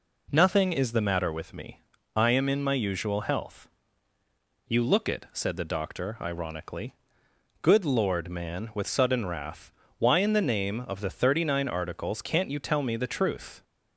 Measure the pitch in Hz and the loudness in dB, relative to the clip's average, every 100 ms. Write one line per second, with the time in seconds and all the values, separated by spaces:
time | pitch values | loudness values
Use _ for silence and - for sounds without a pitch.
0 | _ _ - 143 185 202 190 170 123 113 | _ _ 0 4 6 6 2 2 2 2
1 | 104 95 87 80 - 76 - - _ _ | 2 2 2 -2 -6 -10 -12 -14 _ _
2 | _ 110 117 127 139 139 139 139 101 95 | _ 2 4 4 2 0 0 0 0 -2
3 | 107 104 107 131 - - - _ _ _ | 0 -2 0 -2 -4 -16 -20 _ _ _
4 | _ _ _ _ _ _ _ 117 120 208 | _ _ _ _ _ _ _ 0 2 0
5 | - 73 - - 101 85 85 82 78 - | 0 -6 -8 -6 -4 -4 -4 -4 -4 -6
6 | 92 - 87 85 82 80 - 85 123 _ | -6 -6 -6 -4 -6 -8 -8 -8 -8 _
7 | _ _ _ _ _ _ 156 208 170 123 | _ _ _ _ _ _ 4 4 4 2
8 | 101 87 85 87 85 87 110 104 98 - | 2 0 -2 -6 -4 -6 -6 -6 -2 0
9 | 127 127 98 82 73 - - _ _ _ | 2 2 -2 -4 -6 -10 -20 _ _ _
10 | 117 160 208 214 160 107 98 110 123 95 | 4 4 4 2 2 0 0 -4 -6 -4
11 | 101 - 127 147 160 139 139 90 87 87 | -4 2 2 2 0 0 -2 -2 -4 -4
12 | 90 107 - 165 185 147 - 151 135 113 | -4 -4 -2 -2 0 -6 -2 0 0 -2
13 | 127 - 185 69 - - _ _ _ | -4 -2 -2 -2 -12 -18 _ _ _